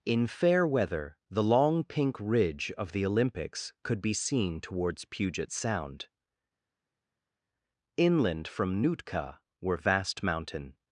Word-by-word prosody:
In 115 0 +2
fair 175 +9 +4
weather 80 - -1
the 110 +3 +1
long 145 +9 +5
pink 140 -4 -1
ridge 105 -9 +1
of 105 -4 -6
the 100 -1 -1
Olympics 115 +5 -1
could 115 -5 -2
be 110 +1 0
seen 100 - 0
towards 90 -3 -4
Puget 95 -2 -4
Sound. 70 -1 -4 1.9
Inland 150 - +3
from 95 +3 -1
Nootka 165 +4 -2 0.2
were 90 0 0
vast 95 +1 +1
mountain 80 -6 -4
105 Hz, 120 wpm, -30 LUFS, 90-130 Hz, 1.9 s, long